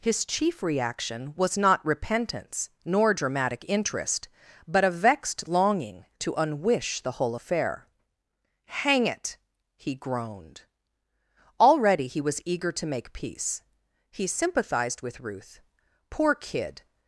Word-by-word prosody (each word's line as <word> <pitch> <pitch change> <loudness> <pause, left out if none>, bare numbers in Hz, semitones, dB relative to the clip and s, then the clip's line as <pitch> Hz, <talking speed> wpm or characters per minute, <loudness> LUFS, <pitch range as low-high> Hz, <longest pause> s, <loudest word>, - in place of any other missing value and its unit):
His 230 0 +1
chief 330 - -1
reaction 130 -3 -3
was 185 +2 0
not 195 -2 +5
repentance 220 +9 -2
nor 210 +5 +4
dramatic 135 -7 -2
interest, 205 +2 -1 0.4
but 195 +4 +4
a 190 - +4
vexed 205 - +2
longing 175 - +1
to - - -3
unwish 160 +9 0
the 130 - -5
whole 120 -1 -2
affair. 160 +8 -3 0.8
"Hang 270 -5 +3
it!" - - -3 0.4
he - - -5
groaned. 115 - -8 1.0
Already 205 - +7
he 150 +4 -4
was 150 0 -2
eager 175 0 -2
to 170 +1 -5
make 130 -7 -6
peace. - - -4 0.5
He 195 - -5
sympathized 185 - 0
with 125 +2 -9
Ruth. 105 -4 -12 0.5
"Poor 310 -1 +3
kid! - - -7
170 Hz, 125 wpm, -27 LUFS, 130-210 Hz, 1.0 s, Already